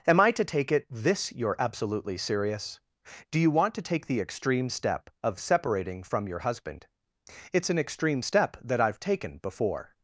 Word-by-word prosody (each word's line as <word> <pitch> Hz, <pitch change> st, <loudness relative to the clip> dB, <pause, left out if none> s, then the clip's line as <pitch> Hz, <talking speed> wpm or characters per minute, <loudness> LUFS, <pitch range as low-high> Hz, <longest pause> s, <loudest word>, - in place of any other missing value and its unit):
"Am 170 Hz, +2 st, +8 dB
I 205 Hz, +4 st, +9 dB
to 235 Hz, -2 st, +1 dB
take 145 Hz, -8 st, -1 dB
it 150 Hz, -, +3 dB
this 165 Hz, -, +1 dB
you're 120 Hz, -3 st, -1 dB
absolutely 105 Hz, -5 st, -2 dB
serious? 105 Hz, +2 st, -2 dB, 0.5 s
Do 160 Hz, -, +1 dB
you 165 Hz, -1 st, +6 dB
want 165 Hz, +8 st, +3 dB
to 220 Hz, -, -5 dB
take 165 Hz, -5 st, -3 dB
the 130 Hz, -5 st, 0 dB
extreme 130 Hz, -1 st, -1 dB
step -, -, -2 dB
of -, -, -1 dB
separating 95 Hz, 0 st, 0 dB
from 100 Hz, +2 st, -2 dB
your 85 Hz, -2 st, -6 dB
husband?" -, -, -5 dB, 0.7 s
"It's 180 Hz, +1 st, +2 dB
an 180 Hz, -, +2 dB
extreme 150 Hz, -3 st, 0 dB
step 205 Hz, -, +3 dB
that 125 Hz, -2 st, -1 dB
I've 110 Hz, -2 st, +3 dB
taken 190 Hz, -, -2 dB
before. -, -, -4 dB
130 Hz, 180 wpm, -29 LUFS, 105-170 Hz, 0.7 s, I